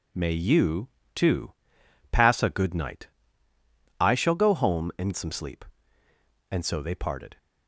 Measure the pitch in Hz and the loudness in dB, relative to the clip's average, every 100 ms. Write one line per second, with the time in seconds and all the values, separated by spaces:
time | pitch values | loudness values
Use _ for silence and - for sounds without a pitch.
0 | _ 90 85 82 90 165 90 82 120 _ | _ -4 -2 0 2 2 2 -2 -6 _
1 | _ - 170 78 57 _ _ _ _ _ | _ 0 0 0 -4 _ _ _ _ _
2 | _ - 117 120 101 87 92 85 67 - | _ 4 4 4 -2 0 0 0 -6 -10
3 | - _ _ _ _ _ _ _ _ _ | -20 _ _ _ _ _ _ _ _ _
4 | 90 123 165 170 214 156 120 82 85 - | 2 4 0 2 2 4 2 0 -2 -4
5 | 95 90 82 - 73 - - _ _ _ | -4 -4 -8 -8 -10 -12 -20 _ _ _
6 | _ _ _ _ _ 92 - 80 73 - | _ _ _ _ _ -4 -2 -4 -4 -4
7 | - 69 - - _ _ | -4 -6 -12 -20 _ _